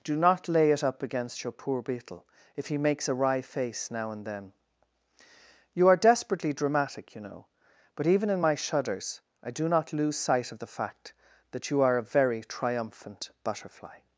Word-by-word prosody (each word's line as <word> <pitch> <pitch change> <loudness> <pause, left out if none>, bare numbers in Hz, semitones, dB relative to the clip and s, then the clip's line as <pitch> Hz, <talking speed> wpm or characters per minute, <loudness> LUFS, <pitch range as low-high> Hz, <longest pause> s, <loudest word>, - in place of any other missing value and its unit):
Do 150 - -2
not 180 +4 +4
lay 160 -3 +5
it 145 0 +1
up 135 0 -1
against 125 -2 -5
your 120 - -5
poor 130 0 -4
Beetle 120 -7 -8 0.3
if 140 - -7
he 150 - -2
makes 145 0 0
a 135 - +1
wry 130 0 +1
face 130 -3 -5
now 110 -1 -5
and 105 -1 -11
then. 100 -3 -9 1.2
You 180 +1 +5
are 185 - +10
desperately 195 -6 +3
dramatic, 145 0 -2
you 110 - -12
know, 100 -1 -15 0.5
but 145 - -3
even 200 +4 +4
in 190 -3 0
my 160 -3 +3
shudders - - -3 0.2
I 120 - -8
do 155 +7 -2
not 160 -1 +1
lose 150 -1 0
sight 125 -1 0
of 115 - -14
the - - -10
fact - - -8 0.4
that 125 +3 -7
you 140 -2 +2
are 125 -2 +5
a 120 - -2
very 120 -2 +2
triumphant 110 -4 -6
Butterfly." - - -9
135 Hz, 185 wpm, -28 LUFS, 120-155 Hz, 1.2 s, are